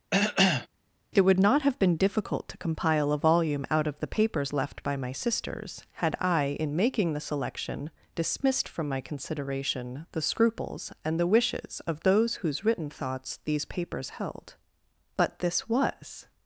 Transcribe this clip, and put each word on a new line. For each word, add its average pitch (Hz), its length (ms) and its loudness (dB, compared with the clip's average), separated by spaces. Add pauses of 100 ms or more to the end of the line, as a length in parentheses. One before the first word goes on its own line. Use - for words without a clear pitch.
(1120)
It 196 100 6
would 185 140 6
not 214 240 6
have 277 160 2
been 180 180 4
difficult - 520 0
to - 100 -14
compile 156 540 0
a 151 60 2
volume 156 520 2
out 156 160 2
of 147 140 -4
the 147 80 -2
papers 165 440 0
left 143 320 -2
by 143 140 -2
my 131 160 -4
sisters, - 720 -6 (100)
had - 240 0
I, 151 400 0
in 147 160 -2
making 185 380 2
the 151 80 -2
selection, 143 720 -4 (240)
dismissed - 520 0
from 151 220 -4
my 135 140 -2
consideration 139 1080 -6
the 156 100 -2
scruples - 680 -2 (140)
and 160 160 0
the 175 60 2
wishes - 600 0
of 156 140 -4
those 214 360 2
whose 151 280 -4
written 202 240 0
thoughts 131 560 -6
these 151 220 -2
papers - 440 -6
held. - 460 -8 (600)
But - 240 0
this - 280 -2
was - 600 -2 (180)